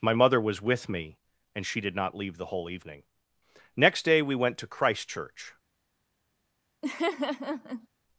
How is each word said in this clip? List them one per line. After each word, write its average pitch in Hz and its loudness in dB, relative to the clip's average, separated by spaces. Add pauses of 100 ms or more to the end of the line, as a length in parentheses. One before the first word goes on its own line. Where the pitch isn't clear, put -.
My 113 4
mother 127 6
was 101 -2
with 120 0
me, 82 -6 (340)
and 98 -8
she - -6
did 101 -4
not 95 -2
leave 98 -8
the 87 -8
whole 87 -6
evening. 82 -14 (720)
Next 170 4
day 160 6
we 139 -2
went 123 2
to 110 -12
Christchurch." - -2 (2750)